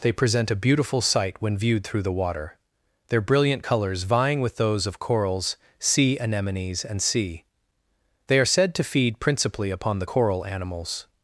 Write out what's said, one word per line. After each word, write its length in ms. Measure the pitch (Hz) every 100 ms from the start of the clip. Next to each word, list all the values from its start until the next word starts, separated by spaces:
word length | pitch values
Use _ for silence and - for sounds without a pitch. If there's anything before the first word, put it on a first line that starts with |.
They 100 | 120
present 380 | - 120 120 110
a 60 |
beautiful 440 | 104 123 147 - 131
sight 380 | - 117 95 -
when 200 | 107 101
viewed 240 | 117 113
through 180 | - 107
the 100 | 95
water, 460 | 92 90 82 76 _ _ _ _ _ _
their 120 | 117
brilliant 420 | 101 139 143 131
colors 420 | - 117 98 92
vying 360 | 92 120 135 147
with 160 | 120
those 320 | - 110 107 98
of 140 | -
corals, 560 | - 113 98 92 92 - _ _
sea 400 | - - 135 135
anemones 680 | 113 104 98 95 92 90
and 160 | - 101
sea. 420 | - 120 95 82 _ _ _ _ _ _ _ _ -
They 120 | 135
are 60 |
said 300 | 127 - 190
to 100 | 170
feed 340 | 156 143 123 110
principally 520 | - 143 113 - 98
upon 280 | 92 110 101
the 80 |
coral 420 | 90 131 113 92
animals. 600 | 95 95 90 87 82 - - _